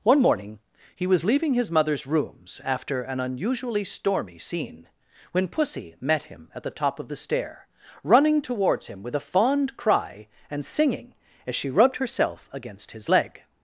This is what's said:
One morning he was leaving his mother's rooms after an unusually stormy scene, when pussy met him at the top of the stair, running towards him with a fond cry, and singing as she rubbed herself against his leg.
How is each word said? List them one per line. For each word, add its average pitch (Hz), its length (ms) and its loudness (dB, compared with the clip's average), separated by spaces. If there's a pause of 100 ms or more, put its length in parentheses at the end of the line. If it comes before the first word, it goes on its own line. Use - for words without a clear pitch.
One 277 160 6
morning 107 400 2 (360)
he 180 100 -4
was 180 180 4
leaving 277 300 2
his 233 160 0
mother's 156 380 0
rooms 139 560 -2
after 131 400 -2
an 127 160 -6
unusually 208 640 -2
stormy 139 560 -4
scene, 123 480 -6 (440)
when 185 160 0
pussy 143 540 -4
met 147 220 0
him 80 320 -18
at 123 80 -10
the 135 80 -6
top - 280 -2
of 131 80 -10
the 143 80 -8
stair, - 520 -4 (360)
running 294 380 4
towards 196 460 0
him 98 160 -10
with 120 100 -6
a 143 60 -2
fond 262 580 0
cry, 107 500 -2 (220)
and 147 160 -4
singing 262 480 2 (320)
as 123 100 -4
she - 140 -2
rubbed 214 280 4
herself 143 540 -2
against 113 420 -10
his 110 180 -2
leg. 156 340 0 (200)